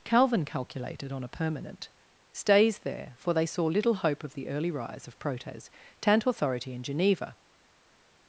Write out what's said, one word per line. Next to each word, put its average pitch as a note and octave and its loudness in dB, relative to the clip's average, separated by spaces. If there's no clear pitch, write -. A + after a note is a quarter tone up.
Calvin A#3 4
calculated C3 -6
on C3+ -6
a B2 -8
permanent - -6
stays G#3 4
there, C3 -8
for - -2
they D#3+ 4
saw E3 -2
little G3+ 2
hope D#3 0
of C#3+ -10
the C3+ -8
early D3+ -2
rise A#2+ -8
of B2+ -18
Protes - -6
tant G#3+ 4
authority C3 -2
in B2 -8
Geneva. D#3+ 0